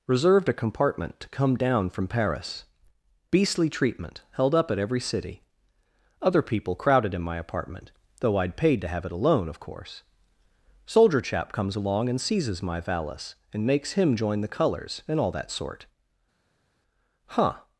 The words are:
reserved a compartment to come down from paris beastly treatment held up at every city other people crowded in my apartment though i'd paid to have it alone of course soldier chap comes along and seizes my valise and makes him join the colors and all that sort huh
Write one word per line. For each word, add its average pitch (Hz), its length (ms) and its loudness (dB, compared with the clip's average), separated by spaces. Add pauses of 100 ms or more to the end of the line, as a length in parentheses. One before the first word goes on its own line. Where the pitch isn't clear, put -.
reserved 170 420 4
a 120 40 0
compartment - 640 -2
to - 100 -16
come 131 260 2
down 117 340 2
from 95 180 -4
paris - 580 -2 (640)
beastly 175 400 2
treatment - 520 -4 (100)
held 135 240 2
up 160 160 2
at 98 80 0
every 113 200 -2
city - 440 -6 (800)
other 185 200 4
people 95 340 -4
crowded 120 380 2
in 90 80 -4
my 85 160 -4
apartment - 540 -8 (280)
though 104 180 2
i'd 92 180 0
paid 156 260 2
to 90 60 -6
have 87 180 -6
it 87 60 -6
alone 98 380 2
of - 100 -12
course - 440 -14 (840)
soldier 196 360 6
chap - 320 -4
comes 98 220 -2
along 104 340 0
and 127 100 -2
seizes 131 420 -2
my 85 200 -2
valise 82 540 -6 (180)
and 107 120 -2
makes 139 280 0
him 165 220 4
join 104 260 0
the 104 60 -4
colors - 600 -4
and 156 120 -2
all 101 120 0
that 82 180 -8
sort - 360 -8 (1400)
huh - 300 0 (220)